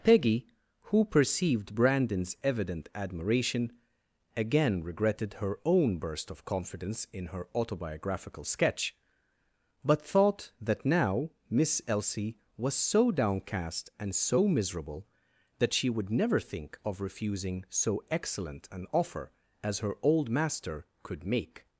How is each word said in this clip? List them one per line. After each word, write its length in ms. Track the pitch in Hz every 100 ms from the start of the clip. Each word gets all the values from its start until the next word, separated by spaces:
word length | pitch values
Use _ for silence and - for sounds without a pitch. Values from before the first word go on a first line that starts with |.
Peggy, 440 | - 226 127 113 - _ _ _
who 200 | - 214
perceived 680 | 214 151 135 - 175 117 98
Brandon's 600 | 104 127 135 120 95 90 -
evident 460 | 139 120 92 82 -
admiration, 760 | - 98 87 90 123 120 120 117 - _ _ _ _ _
again 460 | - 113 147 143 92
regretted 520 | 82 85 107 107 104
her 240 | - 101 101
own 340 | 156 185 135 87
burst 320 | 82 76 -
of 140 | 95
confidence 640 | - 95 90 87 90 110 -
in 140 | 95 87
her 220 | 90 -
autobiographical 920 | 120 113 90 82 78 98 92 - -
sketch, 500 | - - 156 - - _ _ _ _ _ _ _ _ _
but 160 | 135 151
thought 520 | - 196 202 202 - _
that 240 | 110 104
now 460 | 131 170 113 98 156 _ _
Miss 320 | 113 156 - -
Elsie 480 | 104 - - 104 - _ -
was 180 | 127
so 360 | - - 208 247
downcast 800 | 156 107 98 - 98 82 - - -
and 160 | 101
so 320 | - - - 208
miserable, 580 | 147 92 85 73 73 - _ _ _ _ _
that 140 | 117
she 160 | - 127
would 220 | 113 98
never 280 | 117 233 156
think 400 | - 87 76 -
of 160 | 107 95
refusing 640 | 98 - 107 101 92 92 -
so 320 | - - 98 _
excellent 600 | 170 - - 82 71 -
an 160 | 92 90
offer 400 | 165 170 - 65 _ _ _
as 140 | 107 104
her 160 | 104 -
old 260 | 147 160 123
master 560 | 123 156 - - 78 - _
could 220 | - 80
make. 420 | 85 117 - - _